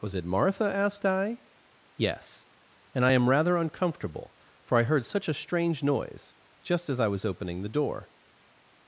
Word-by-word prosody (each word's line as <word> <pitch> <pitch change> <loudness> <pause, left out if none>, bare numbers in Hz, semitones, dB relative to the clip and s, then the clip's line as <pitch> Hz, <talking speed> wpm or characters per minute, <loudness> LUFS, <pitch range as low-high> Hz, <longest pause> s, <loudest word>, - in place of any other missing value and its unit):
"Was 105 -2 -6
it 90 -2 -3
Martha?" 100 - +2
asked 200 0 0
I. 195 +5 0 0.5
"Yes. - - -3 0.4
And 125 -2 +2
I 130 - +6
am 125 -1 +5
rather 160 +7 +4
uncomfortable, 165 - -4 0.3
for 120 - +2
I 120 - +5
heard 140 +1 +2
such 200 - -3
a 155 - +1
strange 170 0 -1
noise, 140 -1 -2 0.3
just 175 -1 -1
as 130 -3 -2
I 110 - +4
was 100 +1 -2
opening 90 -2 -4
the 100 - -5
door." 145 +7 -2
145 Hz, 170 wpm, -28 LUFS, 110-180 Hz, 0.5 s, I